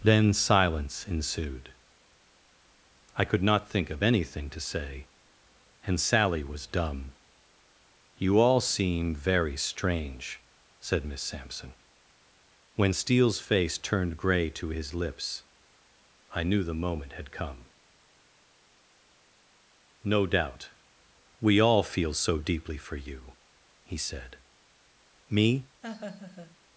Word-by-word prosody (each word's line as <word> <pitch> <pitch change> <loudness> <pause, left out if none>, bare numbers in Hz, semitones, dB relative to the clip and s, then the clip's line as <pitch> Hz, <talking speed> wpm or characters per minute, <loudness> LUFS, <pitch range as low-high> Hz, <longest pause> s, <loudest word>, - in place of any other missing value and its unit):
Then 110 -1 +7
silence 95 -8 +3
ensued. 75 -5 -4 1.4
I - - +3
could - - 0
not 105 0 +3
think 95 -7 -1
of 80 - -8
anything 80 - +1
to 80 +1 -11
say 70 -3 -6 0.8
and 90 -2 0
Sally 100 -10 +3
was 70 -2 -10
dumb. 70 -6 -4 1.0
"You 95 +3 +4
all 125 +2 +6
seem 85 -6 0
very 75 -1 +1
strange," 75 -4 -3 0.4
said - - -1
Miss 70 -2 -7
Sampson. - - -8 1.0
When 100 -2 +3
Steele's 125 0 +4
face 90 -6 +1
turned 90 -5 -1
gray 90 -1 +1
to 85 +1 -7
his 80 -2 -6
lips 85 -3 -4 0.9
I 85 - -3
knew 95 +3 +2
the 85 0 -4
moment 75 -6 -6
had - - -12
come. - - -9 2.4
"No 100 -1 +3
doubt. 85 -9 -1 0.7
We 105 -1 +6
all 110 -2 +7
feel 80 -2 -2
so 80 0 +2
deeply 80 0 -4
for - - -11
you," 70 -2 -13 0.5
he - - -9
said. - - -6 0.9
"Me? 120 +6 +3
85 Hz, 110 wpm, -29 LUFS, 75-100 Hz, 2.4 s, Then